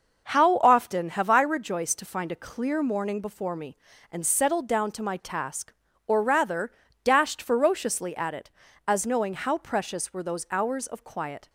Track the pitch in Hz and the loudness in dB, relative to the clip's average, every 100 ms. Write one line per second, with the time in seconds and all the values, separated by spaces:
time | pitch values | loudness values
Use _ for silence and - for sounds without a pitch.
0 | _ _ - 277 330 359 247 240 - 185 | _ _ -2 4 6 6 6 6 4 -4
1 | 170 196 190 233 285 311 220 175 165 - | -2 -2 4 4 4 -2 -4 -4 -4 -6
2 | 190 185 170 165 - - 254 302 277 202 | -6 -6 -6 -8 -10 -6 -2 0 0 -2
3 | 202 202 202 - 185 170 147 - _ - | -2 -4 -6 -6 -6 -6 -10 -14 _ -20
4 | _ 175 160 - 277 339 247 220 214 214 | _ -6 -2 2 2 0 0 0 0 -4
5 | 214 185 - 226 139 - - _ _ _ | -6 -6 -6 -6 -6 -8 -14 _ _ _
6 | - 214 220 294 247 170 220 _ _ _ | 0 2 4 2 2 -2 -6 _ _ _
7 | - 269 302 - - 240 302 381 226 - | 4 4 4 -4 -2 4 4 2 -4 -4
8 | 180 156 165 151 - _ - _ - 202 | -6 -6 -6 -6 -14 _ -20 _ -2 0
9 | 226 247 202 185 254 302 - 214 - 180 | 2 0 -2 -4 -2 -2 -2 -4 -2 -8
10 | - 185 175 170 - 185 220 262 240 226 | -6 -6 -4 -6 -4 -2 -2 -4 -8 -12
11 | - - 151 143 - | -10 -8 -8 -8 -16